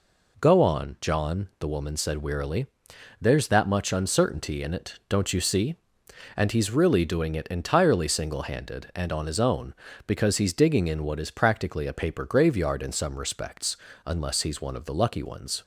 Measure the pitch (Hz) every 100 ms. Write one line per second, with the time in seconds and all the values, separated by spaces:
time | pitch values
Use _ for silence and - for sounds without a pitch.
0 | _ _ _ _ 147 185 117 71 69 69
1 | - 78 76 90 92 _ 78 73 73 76
2 | - 76 71 71 69 90 139 _ _ -
3 | - - 104 147 - 104 98 101 - 95
4 | 95 - 180 78 - 73 71 87 - -
5 | _ 101 95 92 - 95 117 165 _ _
6 | - - - - 104 117 104 123 180 104
7 | 82 85 80 78 - 87 - 160 180 98
8 | 78 - 78 71 - 64 - 65 - -
9 | 87 78 78 78 123 80 64 - - -
10 | - 101 110 - 101 - 156 139 85 78
11 | 76 76 78 - 113 107 90 80 71 -
12 | 82 - 65 123 165 113 76 69 69 -
13 | 78 67 69 - - - - - - -
14 | - 82 69 - 82 73 69 65 71 71
15 | 113 - 60 - - -